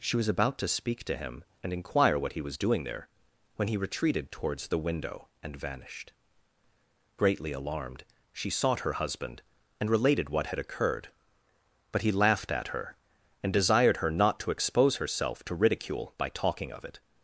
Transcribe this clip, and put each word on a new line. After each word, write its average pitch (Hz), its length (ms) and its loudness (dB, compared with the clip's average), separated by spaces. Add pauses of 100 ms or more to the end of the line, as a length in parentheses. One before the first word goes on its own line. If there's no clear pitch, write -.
She - 140 0
was 110 100 2
about 107 300 2
to 98 100 -2
speak - 360 -4
to 73 140 -4
him, 65 260 -8 (180)
and 90 120 -2
inquire 90 440 2
what 69 140 -2
he 76 80 -4
was 71 160 -6
doing 95 300 2
there, 57 240 -8 (480)
when 101 100 0
he 110 80 0
retreated 95 560 -2
towards 73 360 -4
the 85 100 2
window 78 500 -4 (160)
and 71 160 -8
vanished. - 540 -10 (1040)
Greatly 98 340 2
alarmed, 69 540 -6 (260)
she - 180 -6
sought 131 300 0
her 73 140 -2
husband, 69 480 -4 (360)
and 107 120 -2
related 110 400 4
what 76 160 0
had 73 140 -4
occurred; 69 500 -2 (840)
but 101 100 0
he 107 100 2
laughed 104 380 2
at 62 180 -4
her, - 280 -8 (480)
and 98 80 0
desired 110 460 4
her 80 120 0
not 101 300 2
to 90 120 -2
expose - 440 2
herself - 480 -4
to - 100 -4
ridicule 82 600 2
by 71 140 -2
talking 78 420 -2
of - 140 -12
it. 78 140 -14 (240)